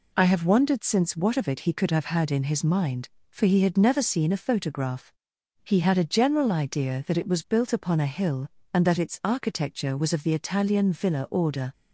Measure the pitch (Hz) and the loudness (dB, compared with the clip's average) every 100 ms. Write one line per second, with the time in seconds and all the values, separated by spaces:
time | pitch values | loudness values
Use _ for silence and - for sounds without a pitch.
0 | _ - 185 185 170 220 285 269 - 208 | _ 2 2 4 4 4 2 0 0 0
1 | 170 160 196 262 180 135 - - 196 160 | 0 0 -2 0 -2 -2 -4 -2 0 -2
2 | - 165 151 139 139 151 156 185 156 127 | 0 -2 0 0 -2 -2 0 0 -2 -4
3 | - _ _ - 202 196 190 196 214 269 | -10 _ _ -2 2 4 4 4 4 2
4 | 240 170 156 190 - 220 156 139 131 127 | 0 0 0 0 -2 -2 -2 -4 -4 -6
5 | - _ _ _ _ _ - 190 175 185 | -12 _ _ _ _ _ 0 2 4 2
6 | 165 - 269 302 262 165 139 151 131 131 | 2 2 2 2 0 0 -2 -2 -2 -4
7 | - 170 - 180 - 220 240 226 175 165 | -2 -4 0 -4 0 -2 0 -4 0 0
8 | 143 135 190 135 143 - _ 180 180 170 | 0 -2 -2 -2 -6 -14 _ 2 2 2
9 | 165 - 190 254 - - 147 - 139 135 | -2 -4 -4 -2 -4 -4 -6 -4 -4 -2
10 | 156 165 160 160 - 196 202 208 196 165 | -2 0 0 -2 -2 -2 0 2 2 0
11 | 196 147 135 - 165 135 131 - _ | -2 -2 -2 -2 -2 -2 -6 -10 _